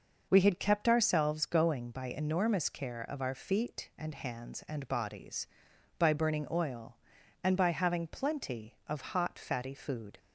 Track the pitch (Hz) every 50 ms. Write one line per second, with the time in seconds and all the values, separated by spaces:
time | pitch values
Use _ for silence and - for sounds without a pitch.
0 | _ _ _ _ _ _ 180 196 175 202 175 _ - 202 208 - - 240 233 240
1 | 226 - - 160 151 151 156 156 - _ - 160 165 170 147 123 120 120 117 135
2 | 131 127 - - 156 151 156 170 208 233 220 175 - - - - 139 123 120 117
3 | - - 143 131 131 127 131 - - - 190 208 240 - _ - - - _ -
4 | 151 156 139 - - 127 117 117 120 123 123 - - - 156 147 135 - 135 120
5 | 110 104 110 98 - - - - - _ _ - - - - _ _ _ _ _
6 | 175 156 151 143 160 156 156 151 151 - - 175 170 143 123 117 113 113 - _
7 | _ _ - - - - _ _ - 185 185 175 185 175 165 - 180 175 175 170
8 | 170 160 - - - 294 311 277 - - 127 113 107 107 _ _ _ - 156 143
9 | - - - 185 175 - - - - - 143 123 120 131 139 - - - 131 117
10 | 110 101 - - _ _